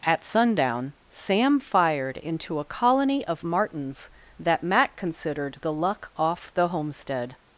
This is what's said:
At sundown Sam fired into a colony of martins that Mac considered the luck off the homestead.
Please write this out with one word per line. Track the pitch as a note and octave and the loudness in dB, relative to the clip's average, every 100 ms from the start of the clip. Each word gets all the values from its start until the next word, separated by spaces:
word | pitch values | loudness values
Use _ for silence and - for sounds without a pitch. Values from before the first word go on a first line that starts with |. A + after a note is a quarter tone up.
At | - E3 | 2 0
sundown | - A3 A#3 G3 C3 A#2+ C3+ - _ | 2 2 2 2 2 0 -6 -10 _
Sam | - - G3 C4 C#4+ | -14 0 2 4 2
fired | - G3 E3+ D3 C3 - | 4 4 4 2 -2 -6
into | - D#3+ - D3+ | -6 -6 -4 -4
a | |
colony | D3 - A#3+ C4 C#4 C#4 | -4 0 4 4 2 0
of | - D#3+ | -2 -4
martins | E3+ F3 G#3+ D#3 C3+ C#3 - - - - | 0 0 0 -4 -8 -8 -16 -20 -20 -4
that | E3 E3 | 0 0
Mac | E3+ G3+ C#4 | 2 2 2
considered | - F3 D#3+ D#3+ D3 C#3+ - | -2 -6 -4 -6 -4 -6 -4
the | D#3+ | -4
luck | D#3 F3+ G#3 - - | 0 -2 -2 -10 -2
off | D#3+ E3+ - | 0 0 -4
the | - F3 | 0 0
homestead. | E3+ D3+ C#3+ - C3 B2 C3 _ | 0 -4 -6 -4 -4 -4 -10 _